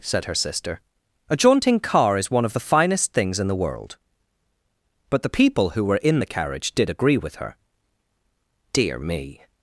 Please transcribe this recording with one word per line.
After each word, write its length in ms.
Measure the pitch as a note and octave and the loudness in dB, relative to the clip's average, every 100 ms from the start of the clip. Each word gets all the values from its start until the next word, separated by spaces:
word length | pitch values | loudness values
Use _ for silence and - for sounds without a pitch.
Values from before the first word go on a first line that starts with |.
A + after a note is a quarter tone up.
said 240 | - G2 | -4 -6
her 100 | F2 | -4
sister. 460 | E2+ D#2+ - F2 E2+ _ _ _ _ _ | -4 -4 -6 -8 -10 _ _ _ _ _
"A 80 | D#3 | 4
jaunting 420 | B3 C4+ B3+ A#3 | 4 6 2 0
car 380 | - F3 A2 G2 | 2 2 4 2
is 120 | G2 | 0
one 160 | B2 | 0
of 80 | A2+ | 0
the 60 | B2 | -4
finest 540 | - D#3 F3 F#3+ - | 2 2 2 0 0
things 260 | - F#2+ F#2 | -2 -2 -2
in 80 | G2 | -2
the 80 | |
world." 420 | F#2+ E2+ A#1 G#1 - _ _ _ _ _ _ _ _ _ _ _ | -2 -4 -6 -14 -20 _ _ _ _ _ _ _ _ _ _ _
But 140 | C3+ | -2
the 60 | - | -2
people 420 | - C4+ - F#2 | 2 2 4 0
who 140 | A2 | 0
were 120 | G2 G2 | 0 2
in 240 | D3+ D#3 | 2 0
the 60 | |
carriage 480 | G#2 - D2 C2+ - | -2 -4 -6 -6 -4
did 160 | - F#2 | -2 -2
agree 280 | E2 C3+ C3+ | 2 2 2
with 180 | D2+ | -2
her. 220 | - G#1+ - _ _ _ _ _ _ _ _ _ _ _ | -10 -12 -12 _ _ _ _ _ _ _ _ _ _ _
"Dear 260 | - F#2+ B1 | -2 -2 -2
me!" 460 | D#2 E2 C#2 C#2 _ _ | -6 -6 -8 -16 _ _